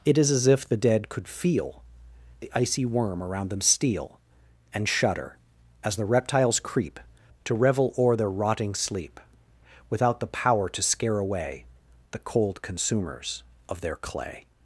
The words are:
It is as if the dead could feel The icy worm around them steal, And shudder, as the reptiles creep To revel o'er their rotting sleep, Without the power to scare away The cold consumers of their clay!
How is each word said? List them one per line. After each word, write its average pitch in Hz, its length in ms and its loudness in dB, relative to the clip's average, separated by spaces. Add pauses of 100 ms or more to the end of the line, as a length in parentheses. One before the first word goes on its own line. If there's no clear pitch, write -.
It 147 140 4
is 147 140 4
as 127 160 4
if 135 200 4
the 117 100 2
dead 110 320 2
could - 180 -10
feel 107 560 -2 (560)
The - 160 -14
icy 123 300 0
worm 113 360 -2
around 95 280 -4
them 98 120 -4
steal, - 580 0 (540)
And 104 160 -2
shudder, 78 480 -2 (460)
as 107 120 -2
the 110 100 -4
reptiles 123 540 2
creep - 400 -4 (460)
To - 80 -2
revel 127 440 2
o'er 123 180 4
their 107 160 0
rotting 104 420 -2
sleep, 92 460 -6 (720)
Without 120 300 2
the 110 80 -6
power 107 420 2
to - 120 -8
scare 107 380 0
away 87 460 -6 (460)
The - 80 -10
cold 104 420 -2
consumers 87 840 -6 (260)
of - 120 -6
their 80 140 -4
clay! - 520 -10 (180)